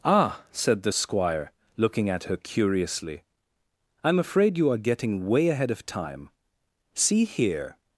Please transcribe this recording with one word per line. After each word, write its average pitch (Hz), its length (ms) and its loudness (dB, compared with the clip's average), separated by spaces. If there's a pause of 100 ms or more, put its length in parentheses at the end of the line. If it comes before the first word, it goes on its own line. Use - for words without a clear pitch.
"Ah," 170 480 2
said 107 300 0
the 101 120 0
Squire, 85 600 -2 (260)
looking 107 320 0
at 90 160 -2
her 92 120 -4
curiously, 90 880 -2 (800)
"I'm 175 160 2
afraid 190 360 2
you 151 140 2
are 117 80 0
getting 107 480 -2
way 143 220 2
ahead 131 240 -2
of - 120 -6
time. 71 460 -10 (640)
See 220 300 2
here 82 540 -2 (200)